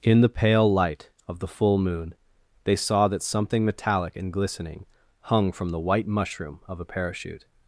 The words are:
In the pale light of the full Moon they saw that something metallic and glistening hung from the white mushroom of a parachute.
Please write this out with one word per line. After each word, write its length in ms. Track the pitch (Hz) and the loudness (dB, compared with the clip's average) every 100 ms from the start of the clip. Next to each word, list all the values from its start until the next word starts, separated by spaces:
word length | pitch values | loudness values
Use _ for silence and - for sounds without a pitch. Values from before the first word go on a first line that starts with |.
In 180 | 117 113 | 6 6
the 80 | 120 | 6
pale 420 | - 110 110 110 | 4 2 4 4
light 400 | 95 90 - - _ - | 4 0 -2 -16 _ -14
of 100 | 87 | -10
the 100 | 92 | -10
full 300 | - 107 98 | 0 2 4
Moon 380 | 92 85 82 - _ _ _ _ | 2 -2 -8 -14 _ _ _ _
they 120 | - | -2
saw 320 | 98 - 104 104 | -2 2 2 4
that 140 | 95 | 2
something 440 | - 107 107 113 | -2 -2 0 0
metallic 520 | 110 - - 98 87 | 0 -2 -2 -2 -4
and 160 | - 95 | -8 -6
glistening 540 | 92 98 - 82 78 - _ _ _ | -4 -4 -4 -10 -12 -18 _ _ _
hung 280 | - 113 95 | 0 2 2
from 200 | - 90 | -2 -6
the 80 | 82 | -4
white 280 | 85 101 104 | 0 0 0
mushroom 540 | 104 92 - 78 73 - | -4 -4 -8 -12 -12 -14
of 100 | 90 | -12
a 60 | |
parachute. 600 | 85 95 90 85 - - _ _ | -8 -6 -6 -8 -12 -14 _ _